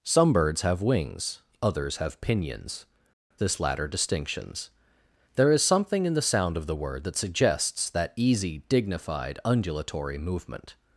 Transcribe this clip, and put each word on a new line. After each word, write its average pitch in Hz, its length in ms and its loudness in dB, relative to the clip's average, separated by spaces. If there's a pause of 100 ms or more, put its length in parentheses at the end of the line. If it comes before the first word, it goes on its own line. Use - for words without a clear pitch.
Some 165 300 6
birds 80 280 2
have 90 200 2
wings, 90 600 -2 (180)
others 71 360 0
have 78 240 -6
"pinions." 76 680 -4 (500)
This - 220 0
latter 73 300 0
distinctions. - 800 -4 (640)
There 143 180 6
is 147 100 4
something 196 420 2
in 170 80 0
the 151 80 2
sound 90 380 0
of 76 80 -6
the 78 100 -2
word 69 280 -6
that 90 120 -4
suggests - 760 0
that 85 260 -2
easy, 98 520 0
dignified, 85 760 -2
undulatory 76 760 -2
movement. 82 560 -6 (220)